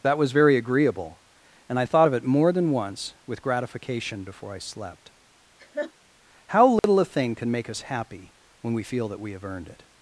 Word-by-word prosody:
That 140 Hz, +1 st, +2 dB
was 145 Hz, -3 st, +1 dB
very 145 Hz, 0 st, +6 dB
agreeable, 125 Hz, -, -1 dB, 0.5 s
and 125 Hz, +1 st, -2 dB
I 125 Hz, -, +1 dB
thought 160 Hz, +5 st, +5 dB
of 150 Hz, -, +2 dB
it 120 Hz, -, -2 dB
more 145 Hz, +7 st, +4 dB
than 175 Hz, -4 st, 0 dB
once 100 Hz, -7 st, -5 dB
with -, -, -10 dB
gratification 125 Hz, -4 st, -5 dB
before 95 Hz, 0 st, -15 dB
I 95 Hz, -, -13 dB
slept. -, -, -13 dB, 1.4 s
How 245 Hz, +2 st, +7 dB
little 210 Hz, -5 st, +4 dB
a 185 Hz, -, +3 dB
thing 125 Hz, -8 st, -3 dB
can 120 Hz, +1 st, -4 dB
make 120 Hz, -1 st, -4 dB
us 110 Hz, 0 st, -7 dB
happy 110 Hz, -9 st, -10 dB, 0.3 s
when 115 Hz, 0 st, -4 dB
we 110 Hz, -2 st, -3 dB
feel 115 Hz, 0 st, -5 dB
that 100 Hz, -, -11 dB
we 105 Hz, -1 st, -10 dB
have 95 Hz, +1 st, -16 dB
earned 95 Hz, -4 st, -11 dB
it! -, -, -22 dB
125 Hz, 200 wpm, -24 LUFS, 110-145 Hz, 1.4 s, How